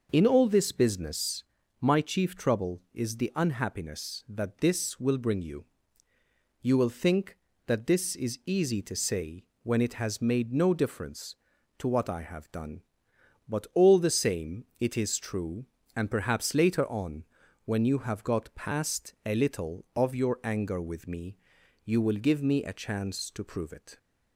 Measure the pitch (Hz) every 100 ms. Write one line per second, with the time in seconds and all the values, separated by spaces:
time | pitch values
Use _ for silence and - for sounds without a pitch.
0 | _ 143 220 262 247 202 - - 123 95
1 | 78 - - - _ _ _ _ 127 151
2 | 156 - 185 - 143 110 90 90 _ -
3 | 113 113 120 - 170 123 113 - 80 76
4 | - - - 107 104 _ 160 180 - -
5 | 127 135 117 101 80 71 - _ _ _
6 | _ _ _ _ _ _ 123 131 120 -
7 | 180 185 190 - _ _ - 113 117 180
8 | 180 - 123 120 - 190 143 110 - 95
9 | - 98 80 87 _ _ 117 117 120 -
10 | 113 - 117 123 117 131 185 170 135 -
11 | 76 73 - - _ _ _ _ 127 120
12 | 110 85 82 80 - 85 78 80 _ _
13 | _ _ _ _ - 107 - 175 185 190
14 | 165 - 117 87 80 95 - _ 120 120
15 | 104 - - 95 82 92 127 _ _ -
16 | 104 110 98 113 - 143 180 175 139 113
17 | 87 76 - _ _ _ - 110 117 139
18 | 120 104 - 113 - - - 147 151 -
19 | - _ 107 110 139 - 80 87 - -
20 | 127 127 127 123 117 107 101 92 85 82
21 | - 85 87 - _ _ _ _ - 113
22 | 110 104 131 151 139 143 - - - 101
23 | 98 - - - 98 - 78 - - -
24 | _ _ _